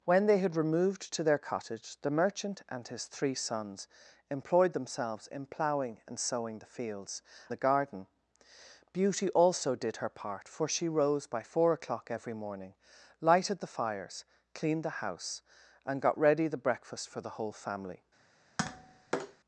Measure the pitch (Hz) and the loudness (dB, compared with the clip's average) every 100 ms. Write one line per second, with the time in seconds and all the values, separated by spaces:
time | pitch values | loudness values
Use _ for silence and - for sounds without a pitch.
0 | - 185 208 208 185 160 156 160 190 190 | 6 6 6 6 4 2 2 4 2 0
1 | - - 156 147 - 95 - 113 - - | -8 0 2 2 2 -6 -4 -10 -10 -6
2 | 143 147 190 - 202 196 - 127 117 120 | 0 2 2 0 -8 -8 -10 -10 -8 -10
3 | - - 143 131 - 113 104 98 - - | -10 -2 -2 -2 -4 -4 -4 -10 -16 -20
4 | - _ _ 139 - 180 185 - 127 - | -20 _ _ -8 2 4 4 2 -6 -4
5 | 117 107 - 139 135 - 151 147 127 110 | -4 -6 -10 -12 -12 -4 -2 0 -4 -8
6 | - 120 - 123 113 110 - - 117 101 | -14 -6 -4 -4 -4 -10 -14 -8 -6 -6
7 | 95 - _ - - 117 131 139 143 95 | -10 -14 _ -20 -12 0 2 2 0 -8
8 | 95 _ _ _ _ - - - _ 180 | -14 _ _ _ _ -20 -20 -20 _ 0
9 | 196 185 196 - 180 170 143 123 117 - | 2 2 0 6 6 4 -2 0 -2 -2
10 | 113 - 107 95 - - 151 - 170 156 | -8 -6 -8 -8 -12 -4 -2 0 0 2
11 | 143 147 - 117 - 165 170 160 - 117 | 2 2 -2 -8 -2 2 4 2 -2 -6
12 | - 117 123 110 104 98 95 - _ - | -4 -8 -6 -8 -8 -8 -12 -16 _ -20
13 | - _ 160 180 185 196 180 - 117 101 | -20 _ 4 4 4 -6 -6 -4 -2 -4
14 | 85 - - _ _ - 160 160 156 - | -8 -14 -18 _ _ -4 -2 0 -4 -6
15 | 104 87 - - _ - - _ - 139 | -6 -6 -10 -12 _ -20 -20 _ -6 2
16 | 127 - 151 156 160 139 135 117 - 120 | 2 6 4 6 2 0 0 0 -4 -12
17 | - 120 110 - 107 - 110 101 95 - | -10 -10 -10 -6 -8 -6 -6 -6 -6 -12
18 | _ _ _ _ _ - - - - _ | _ _ _ _ _ -6 -6 -8 -20 _
19 | _ - - _ | _ -8 -8 _